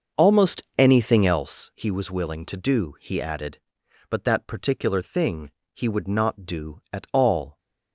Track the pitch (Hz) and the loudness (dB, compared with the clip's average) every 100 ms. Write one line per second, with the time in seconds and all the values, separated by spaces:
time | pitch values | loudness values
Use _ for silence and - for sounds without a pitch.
0 | _ - 180 208 190 - _ - 131 131 | _ 2 4 6 4 0 _ 2 6 6
1 | 107 113 92 82 69 - - _ 110 95 | 4 4 4 0 -2 -10 -10 _ -4 -4
2 | 95 92 82 80 80 92 131 131 82 71 | -4 -4 -4 -6 -10 -6 0 0 -2 -8
3 | - 92 78 78 73 - _ _ _ _ | -8 -6 -4 -6 -8 -12 _ _ _ _
4 | _ 107 - 113 - 107 - 131 113 95 | _ -4 0 -2 -2 -6 -4 -2 -2 -2
5 | - 180 151 80 73 _ _ - 120 104 | -2 -2 -2 -4 -12 _ _ -6 -4 -4
6 | 95 104 110 - 90 85 78 73 _ 98 | -4 -2 -2 -4 -8 -8 -8 -14 _ -12
7 | - 135 127 85 67 _ _ _ _ | -4 0 2 0 -4 _ _ _ _